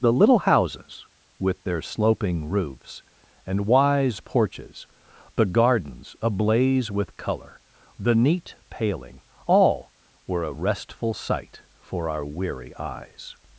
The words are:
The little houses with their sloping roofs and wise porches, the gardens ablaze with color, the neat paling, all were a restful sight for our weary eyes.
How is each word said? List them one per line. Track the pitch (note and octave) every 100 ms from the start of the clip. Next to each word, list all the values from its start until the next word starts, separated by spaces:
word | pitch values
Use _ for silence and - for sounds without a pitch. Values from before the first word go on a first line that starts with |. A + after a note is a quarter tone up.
The | A#2+
little | B2 A3 A#3
houses | - C#3 F2 - - - - _ _ _
with | F#2+ F2+
their | - E2+
sloping | - - G#2+ A2 F#2+ E2+ D2+
roofs | G2 D#2 B1+ - - _ _ _ _
and | - G2 G#2
wise | B2+ C#3+ C#3+ C3+ G#2+
porches, | - B2 G#2+ - - - - _ _ - -
the | -
gardens | G2+ G2+ A#2+ A#2+ D2 B1 - -
ablaze | A2+ G2 G#2+ A2+ C3 C3 A#2
with | G2+ G2+ -
color, | - D2+ - - _ _ _ -
the | G#2+
neat | A#2 C3 F3+ - - _
paling, | - G#2+ D#2+ B1+ B1+ _ _ -
all | F#3+ F3+ D2 - _ _ _ -
were | F2
a | D#2+
restful | C#2+ F#2 G2+ - - A#2
sight | G#2+ - D2+ - - _ _
for | - F2+ E2
our | D2+
weary | D2 D#2+ F#2 C2+ B1 -
eyes. | D#2 C2 - - - - _